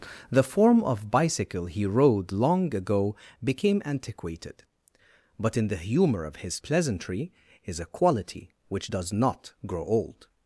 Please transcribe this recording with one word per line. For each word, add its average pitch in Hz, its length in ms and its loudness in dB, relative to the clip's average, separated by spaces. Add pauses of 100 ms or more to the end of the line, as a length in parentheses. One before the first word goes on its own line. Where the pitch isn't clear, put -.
(300)
The 127 120 6
form 226 400 6
of 104 280 -2
bicycle 113 560 0
he 101 180 -2
rode 104 460 4
long 151 420 2
ago 101 420 0 (280)
became 196 420 2
antiquated, - 760 -8 (760)
but 110 160 -2
in 110 120 2
the 92 160 -4
humor 113 420 2
of 76 120 -10
his - 220 -8
pleasantry 143 760 -4 (320)
is 85 160 -8
a 85 40 -6
quality - 680 -2 (160)
which 98 220 -6
does 92 220 -6
not 113 440 -2 (100)
grow 87 200 -6
old. 101 420 -2 (180)